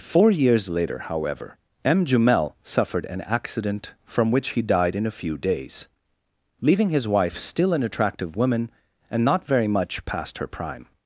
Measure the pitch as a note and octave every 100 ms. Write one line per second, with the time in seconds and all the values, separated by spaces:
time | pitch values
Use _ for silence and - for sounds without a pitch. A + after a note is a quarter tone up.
0 | - E3 A3 F3+ B2+ A2+ G2 E2+ E2+ B1+
1 | - E2 D2+ C#2+ - - _ _ C3 F3+
2 | D#3 B2 A#2 G#2+ D2+ _ - - G#2+ F2+
3 | - F#2 - A#2 - - G2+ G#2 - -
4 | - - A2 B2+ - B2 G#2+ F#2 F2+ F#2+
5 | A2 - D#2+ D2+ F#2 E2 B1+ - - _
6 | _ _ _ _ _ _ C3 F#3+ G#3 D3+
7 | A2+ G2+ F2 - - - F#3 D#3+ A2+ -
8 | G#2 - F2 F2+ B2+ A#2 A#2 _ _ _
9 | _ A2+ A#2+ F3 - C3 G#2+ G2+ F2+ -
10 | - F#2 D2+ - D2+ - D#2+ B1+ A#1+ _